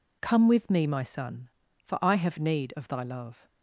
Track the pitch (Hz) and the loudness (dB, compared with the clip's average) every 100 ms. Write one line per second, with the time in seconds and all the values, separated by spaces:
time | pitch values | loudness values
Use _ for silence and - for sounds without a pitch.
0 | _ _ - 226 226 233 - 180 151 143 | _ _ 2 4 6 4 2 0 2 -2
1 | 127 - 123 117 127 _ _ _ _ - | -6 -8 -10 -10 -16 _ _ _ _ -2
2 | 180 196 170 151 156 156 131 - 131 127 | 2 2 0 -2 -2 -2 -4 -10 -8 -6
3 | 123 127 117 117 _ _ | -6 -8 -12 -16 _ _